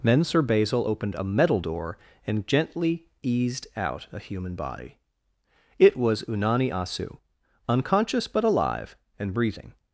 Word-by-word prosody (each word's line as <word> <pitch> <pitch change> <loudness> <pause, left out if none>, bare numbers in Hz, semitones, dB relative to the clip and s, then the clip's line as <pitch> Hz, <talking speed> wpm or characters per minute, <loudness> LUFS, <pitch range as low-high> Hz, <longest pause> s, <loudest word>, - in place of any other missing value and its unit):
Then 120 +6 +6
Sir 165 0 +3
Basil 115 -2 +2
opened 105 -2 -3
a 95 - -5
metal 110 - +3
door 85 0 -6 0.3
and 105 -1 -3
gently 165 +3 0
eased 125 0 -1
out - - -4
a - - -9
human 90 -2 -8
body. 65 -6 -9 0.8
It 195 +1 +9
was 115 -4 +1
Unani 115 +4 +1
Assu, 90 0 -5 0.5
unconscious 195 - +2
but 215 - -1
alive 220 - +1 0.2
and 100 -2 -4
breathing. 115 -2 -3
115 Hz, 140 wpm, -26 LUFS, 100-150 Hz, 0.8 s, It